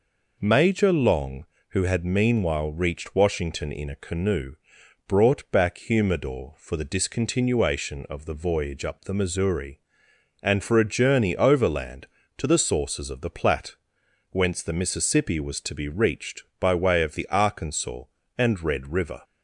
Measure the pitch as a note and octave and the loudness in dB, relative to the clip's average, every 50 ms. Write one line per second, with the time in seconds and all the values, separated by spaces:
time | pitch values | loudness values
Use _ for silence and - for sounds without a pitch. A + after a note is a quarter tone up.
0 | _ _ _ _ _ _ _ _ - G2+ A2 B2+ E3 G3 F#3+ - G3+ G3 F3+ D#3 | _ _ _ _ _ _ _ _ 2 4 6 6 6 4 4 2 2 4 4 4
1 | B2+ G#2+ F2 D2+ C#2 C2+ C2+ C2+ - _ _ _ _ _ - G2 F2+ F#2 F#2 F2 | 4 4 4 2 0 -4 -8 -10 -14 _ _ _ _ _ -2 0 2 2 0 0
2 | E2+ F2+ F#2 G2+ G#2+ A#2 A#2+ A2+ F#2+ E2 D#2 D2+ D#2 D2+ D2+ E2 F2+ F2 D#2+ - | 0 0 2 2 2 4 2 2 2 0 0 0 -2 -4 -2 -2 -2 -2 -2 -4
3 | - - _ - G2+ G2+ - - F2 E2 - - E2+ D2 - - D2 C#2+ C#2 _ | -10 -2 _ 4 4 4 2 -2 -4 -4 -4 -6 -8 -6 -6 -6 -8 -8 -10 _
4 | - - - E2 F2+ G#2 G2+ D#2 C2 C2+ C2+ _ _ _ _ _ - _ _ _ | -10 -8 -4 -2 0 0 -2 -2 -4 -8 -14 _ _ _ _ _ -20 _ _ _
5 | _ - G2 G2 A2 B2 D3 - - _ - G2+ F2+ F2 _ - - - A2+ A2 | _ 0 4 4 4 4 4 0 -6 _ 2 2 2 2 _ -8 -4 0 2 2
6 | G#2+ F#2+ F2 D2+ C2 C2+ C2 B1+ C2 C2+ C#2+ _ - - - D#2 D#2 C#2 - F#2 | 4 2 0 -2 -2 -8 -8 -8 -10 -14 -18 _ -8 -6 -4 -4 -4 -4 -4 -4
7 | - - - A#2+ A#2 - - C3 B2 B2 B2 A#2 F#2+ D#2 C#2+ C#2 - - D2+ C#2 | -4 -4 -2 -4 -4 -2 0 -2 0 0 2 2 2 2 0 -2 -6 -8 -10 -10
8 | B1 - C#2+ C#2+ D#2+ D#2+ D#2 D2 D#2+ F2 E2+ D#2+ D2 C#2+ C#2 C#2 - D#2 - _ | -10 -10 -10 -10 -8 -10 -10 -4 -2 -2 0 0 -2 -4 -6 -8 -8 -8 -8 _
9 | _ - F#2+ G2+ G2 F2 D#2+ F#2+ F#2+ G2 F2 D2 C#2 C#2 C2+ _ _ _ _ _ | _ -6 -4 -2 -2 -2 -2 0 0 0 0 -2 -6 -10 -14 _ _ _ _ _
10 | _ _ _ _ _ _ _ _ - G2 G2+ G2 - - A#2 A2+ A2 G#2 - - | _ _ _ _ _ _ _ _ 0 0 0 0 2 4 4 4 4 2 2 2
11 | B2 C3 C#3 C3 A2 F#2 - - G#2+ C3 D3 C3+ - F2 D2+ C#2 B1+ - B1+ C2 | 2 4 4 4 2 2 2 2 4 4 6 4 4 2 2 -2 -6 -8 -12 -16
12 | - _ _ _ _ _ _ - - C3 E3 E3+ - - G2 D#2 C#2+ - - - | -18 _ _ _ _ _ _ -6 0 2 2 2 2 0 0 -2 -2 -4 -6 -10
13 | C#2+ C#2 C2+ C2 - - _ - - G#2+ D#2+ - - - - _ _ _ _ _ | -8 -10 -10 -8 -10 -10 _ 0 2 2 2 2 -2 -16 -20 _ _ _ _ _
14 | _ _ _ _ _ _ - F#2 F#2 F2+ E2+ - - - D#2+ E2+ F#2+ - - E2+ | _ _ _ _ _ _ -2 0 0 0 0 -4 -6 -6 -4 -2 -4 -4 -4 -4
15 | - - - D3+ D3 - F2 D#2 C#2+ C#2+ C#2+ - _ - D2 D2 D2 D2 D2 F#2+ | -2 0 0 0 0 0 -4 -4 -4 -6 -8 -8 _ -10 -8 -6 -8 -6 -2 0
16 | A2+ F#2 C#2+ - - - - - - _ _ _ G2 F#2 F#2 E2+ F2+ F#2 F2 E2+ | 0 0 0 -4 -12 -14 -14 -16 -20 _ _ _ 0 0 2 2 2 2 4 2
17 | D#2+ D2+ - D#2 D2+ - - G2 G#2 G2+ - - F2 D2+ - - - B1 B1 B1 | 2 0 -2 -8 -6 -2 0 2 2 2 0 -4 -8 -6 -6 -6 -6 -6 -10 -10
18 | B1+ _ _ _ _ _ _ - B2 A#2 G#2+ F2 E2 D#2 C#2+ C2+ C2 C#2 D#2 F#2 | -14 _ _ _ _ _ _ 0 0 0 0 0 -2 -2 -2 -2 -6 -4 -2 -2
19 | E2+ C#2+ C2 - - _ _ _ | -2 -2 -8 -16 -16 _ _ _